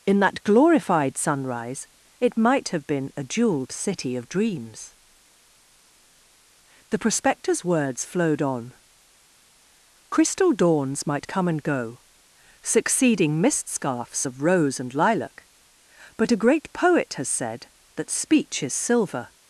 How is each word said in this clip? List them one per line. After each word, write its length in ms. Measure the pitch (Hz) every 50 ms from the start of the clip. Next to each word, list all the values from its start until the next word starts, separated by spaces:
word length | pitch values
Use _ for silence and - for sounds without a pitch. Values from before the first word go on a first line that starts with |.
| _
In 120 | - 196 202
that 220 | 196 165 - - _
glorified 720 | 214 208 233 294 339 330 254 - - 180 156 143 135 -
sunrise 720 | - - 165 147 139 135 131 120 120 117 120 131 - - _ _ _ _ _ _ _
it 180 | 247 240 -
might 320 | 226 220 233 269 262 - -
have 180 | - 160 143
been 260 | - 147 139 135 139 _
a 80 | - 139
jeweled 480 | 127 - 220 240 226 175 139 131 -
city 440 | - - - 208 185 - - 131 123
of 120 | 123 117
dreams. 680 | _ - 180 220 233 185 139 113 110 107 - - - - _ _ _ _ _ _ _ _ _ _ _ _ _ _ _ _ _ _ _ _ _ _ _ _ _ _ _ _ _ _ _ _ _ _ _ _ - _ _
The 100 | - 196
prospector's 640 | - 220 - - - 277 - _ - - 349 - -
words 400 | 175 175 156 143 135 123 - -
flowed 380 | - - 180 170 160 151 139
on. 320 | 151 139 131 120 117 123 - - _ _ _ _ _ _ _ _ _ _ _ _ _ _ _ _ _ _ _ _ _ _ _ _ _ _
Crystal 440 | - - 320 - - - 392 359 269
dawns 520 | 180 180 175 160 147 139 131 139 - -
might 240 | 160 143 143 -
come 200 | - - 196 180
and 140 | 175 160 151
go, 380 | - 160 147 131 120 113 120 - _ _ _ _ _ _ _ _ _ _ _ _
succeeding 800 | - - - 226 - - - - 269 247 226 180 180 147 151 160
mist 260 | 180 285 - - -
scarfs 580 | - - - - 147 127 120 120 - - - -
of 200 | 139 123 131 143
rose 360 | 170 185 180 156 139 127 -
and 140 | 131 127 123
lilac, 540 | 143 170 214 226 160 113 - _ - _ _ _ _ _ _ _ _ _ _ _ - - - _
but 160 | - 220 -
a 100 | 240 190
great 300 | 202 233 302 320 - - -
poet 400 | - 311 359 349 269 - _
has 180 | - - 135 -
said 380 | - - 135 113 113 123 - - _ _ _ _ _
that 140 | - 117 -
speech 520 | - - - _ 311 294 151 _ - -
is 120 | 151 127 -
silver. 560 | - - - 240 240 208 - - 127 113 - _ _ _